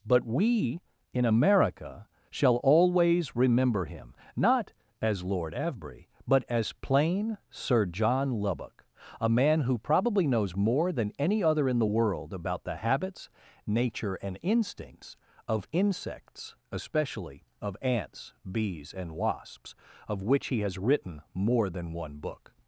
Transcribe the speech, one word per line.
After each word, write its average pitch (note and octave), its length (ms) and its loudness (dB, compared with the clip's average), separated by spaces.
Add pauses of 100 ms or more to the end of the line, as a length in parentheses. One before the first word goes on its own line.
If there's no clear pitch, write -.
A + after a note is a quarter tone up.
But B2 200 4
we E3 560 0 (320)
in B2 120 2
America A2 800 2 (220)
shall B2+ 280 2
always E3+ 800 4
remember A#2+ 500 4
him C#2+ 300 -12 (200)
not A3+ 380 0 (280)
as G#2 220 0
Lord F2+ 300 -2
Avebury, F#2+ 540 -6 (200)
but B2+ 220 4
as A#2 240 0
plain F3+ 640 0 (120)
Sir A#2 360 2
John A2+ 460 0
Lubbock, G2 540 -4 (340)
a A2+ 100 0
man C#3+ 320 4
who B2 160 0
probably F#3+ 500 2
knows G#2+ 280 2
more B2 360 2
than A2+ 280 -2
any G3 240 0
other D#3 240 2
in B2 120 2
the A2+ 60 4
world G#2 500 0
about F2+ 320 -4
the E2 120 -4
habits, D3 520 -2 (360)
nature A2 500 -2
and F#2+ 260 -8
instincts - 760 -4 (300)
of G#2+ 240 -2
insects, - 840 -4 (160)
especially F#2 720 -4 (180)
of G2+ 200 -4
ants, B2 520 -4 (160)
bees F#2 440 -4
and F2 200 -6
wasps, - 600 -6 (320)
of F#2+ 160 -4
which C3 240 0
he A#2+ 120 -2
has G2 200 -4
written F#2 420 -2 (120)
more G#2+ 360 0
than E2+ 240 -6
one D#2 240 -8
book. - 360 -10 (140)